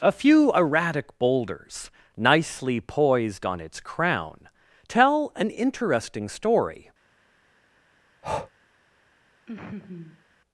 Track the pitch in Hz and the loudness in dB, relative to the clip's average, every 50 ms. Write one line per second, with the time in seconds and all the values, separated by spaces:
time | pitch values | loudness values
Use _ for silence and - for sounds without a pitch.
0 | - 196 190 - - 277 311 311 302 277 - 180 175 147 143 160 170 170 156 147 | 2 2 0 4 4 6 8 8 6 6 4 2 2 4 2 0 0 0 -2 -4
1 | - - _ _ 123 123 131 131 117 95 82 71 - - - - - - _ _ | -6 -6 _ _ 2 2 2 2 -2 -4 -8 -10 -12 -18 -16 -16 -16 -18 _ _
2 | _ _ _ - 110 127 147 160 156 - - - 135 131 123 117 - - - 143 | _ _ _ 2 4 4 4 4 2 -4 -10 -6 -4 -4 -4 -4 -4 -6 -2 0
3 | 151 139 127 123 113 110 95 - - 98 92 85 80 80 - - - - - - | 2 2 2 0 0 -4 -6 -6 -6 -6 -6 -6 -10 -14 -16 -16 -16 -12 -6 -2
4 | 165 180 151 95 80 78 - _ - - _ _ _ _ _ _ _ - - 226 | -2 -2 -2 -4 -6 -10 -14 _ -20 -20 _ _ _ _ _ _ _ -4 2 4
5 | 254 277 294 302 294 - _ - - 220 - - 226 269 - - 240 196 131 117 | 4 4 4 0 -4 -6 _ -4 -4 -4 -2 -2 -2 -2 -2 -2 -2 -2 0 -2
6 | - - - 113 104 101 - - - 214 233 190 107 82 78 - - - _ _ | -2 -6 -10 -8 -8 -8 -10 -6 -2 2 2 2 0 -2 -6 -12 -20 -20 _ _
7 | _ _ _ _ _ _ _ _ _ _ _ _ _ _ _ _ _ _ _ _ | _ _ _ _ _ _ _ _ _ _ _ _ _ _ _ _ _ _ _ _
8 | _ _ _ _ - - - - - - _ _ _ _ _ _ _ _ _ _ | _ _ _ _ -10 -8 -8 -8 -8 -12 _ _ _ _ _ _ _ _ _ _
9 | _ _ _ _ _ _ _ _ _ - 226 190 170 175 214 196 - - 180 170 | _ _ _ _ _ _ _ _ _ -16 -16 -14 -14 -14 -14 -16 -16 -16 -18 -18
10 | 165 160 156 _ _ _ _ _ _ _ | -18 -20 -20 _ _ _ _ _ _ _